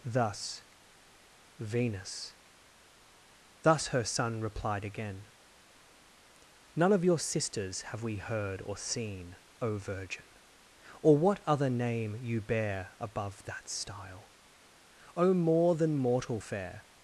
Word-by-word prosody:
Thus 115 -5 -1 1.0
Venus: 115 -4 -3 1.3
thus 160 -2 +5
her 125 -3 +1
son 115 +2 0
replied 105 -1 -3
again: 105 -1 -8 1.5
"None 175 +5 +6
of 200 -4 +5
your 175 -3 +6
sisters 100 - -1
have 105 - -7
we 110 -2 -4
heard 100 -1 -4
or 100 -1 -7
seen, 100 -7 -5 0.2
O 110 -4 -1
virgin! 95 -2 -7 0.8
or 155 -2 +9
what 195 +6 +4
other 145 -3 +3
name 115 -3 -1
you 115 -1 -3
bear 105 -4 -2
Above 100 -3 -7
that - - -10
style; - - -7 0.9
O 180 +2 +6
more 170 0 +5
than 160 -2 +2
mortal 125 -2 +1
fair! 105 - -7
115 Hz, 115 wpm, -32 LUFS, 100-145 Hz, 1.5 s, or